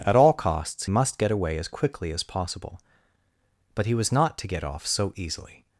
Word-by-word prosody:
At 100 - +3
all 150 +5 +10
costs 80 - -3
must 130 +6 +2
get 105 0 +2
away 90 -7 -1
as 80 - -5
quickly 85 - -3
as 85 - -1
possible. 90 -2 -7 0.9
But 105 - -1
he 120 - +2
was 115 0 +1
not 155 +4 +3
to - - -6
get 90 -4 -5
off 75 +3 -7
so 100 -2 +1
easily. 85 -5 -8
100 Hz, 195 wpm, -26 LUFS, 85-120 Hz, 0.9 s, all